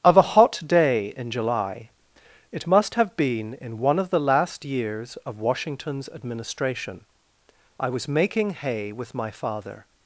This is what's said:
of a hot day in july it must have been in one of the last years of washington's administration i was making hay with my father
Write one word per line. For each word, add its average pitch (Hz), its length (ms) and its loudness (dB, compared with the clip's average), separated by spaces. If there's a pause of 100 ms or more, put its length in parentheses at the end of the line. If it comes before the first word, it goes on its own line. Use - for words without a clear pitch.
of 175 140 10
a 190 60 10 (100)
hot 226 320 6
day 135 500 2
in 120 140 -8
july 110 600 -4 (600)
it 180 140 -8
must 196 300 4
have 226 200 0
been 117 460 -2
in 117 160 -10
one 139 220 2
of 185 100 -4
the 175 100 2
last 147 460 0
years 117 500 -4 (120)
of 113 100 -10
washington's 135 720 -4
administration 117 920 -8 (800)
i 127 100 -4
was 123 180 -6
making 196 460 0
hay 110 380 -6
with 117 220 -10
my 113 160 -6
father 104 560 -8 (200)